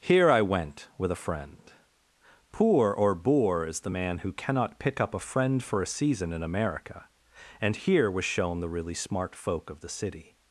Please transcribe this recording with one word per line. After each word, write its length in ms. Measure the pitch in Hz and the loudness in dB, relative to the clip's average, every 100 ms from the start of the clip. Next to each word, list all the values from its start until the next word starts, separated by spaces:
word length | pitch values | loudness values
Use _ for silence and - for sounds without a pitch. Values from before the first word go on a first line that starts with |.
Here 280 | - 185 170 | 6 6 8
I 100 | 120 | 6
went 480 | 101 95 78 - - - | 4 0 -2 -12 -20 -4
with 140 | 92 | -2
a 40 | 87 | -2
friend 420 | - 80 71 73 - - _ _ _ _ _ _ _ | -4 -6 -8 -18 -20 -20 _ _ _ _ _ _ _
poor 420 | - 226 170 107 | 2 4 6 4
or 200 | - 101 | 4 2
boor 520 | 87 90 143 107 87 80 | 2 2 4 4 2 -2
is 160 | 80 | -6
the 80 | - | -4
man 320 | 92 90 90 | -2 -2 -4
who 120 | 98 | -6
cannot 480 | - - 135 117 - | -6 -2 -2 -2 -2
pick 220 | 139 - | -6 -2
up 140 | 117 | -2
a 40 | 95 | -2
friend 440 | - 135 131 135 | -4 0 0 0
for 180 | - 101 | 0 -2
a 60 | 90 | -2
season 440 | - 147 107 85 | -2 -2 0 -4
in 120 | 82 | -4
America 680 | 82 95 110 73 - - - _ _ - - - | -4 -2 -2 -4 -12 -18 -20 _ _ -20 -20 -4
and 160 | 107 | -2
here 360 | 107 - 185 107 | 0 2 4 4
was 120 | 92 | 0
shown 360 | - - 90 87 | -2 -2 -2 -2
the 100 | 85 | -4
really 240 | 85 82 | -6 -6
smart 420 | 85 - 98 92 | -8 -6 -4 -4
folk 360 | - - 82 - | -6 -4 -4 -6
of 100 | 78 | -16
the 80 | 85 | -14
city. 480 | - 104 85 - _ _ | -8 -8 -10 -20 _ _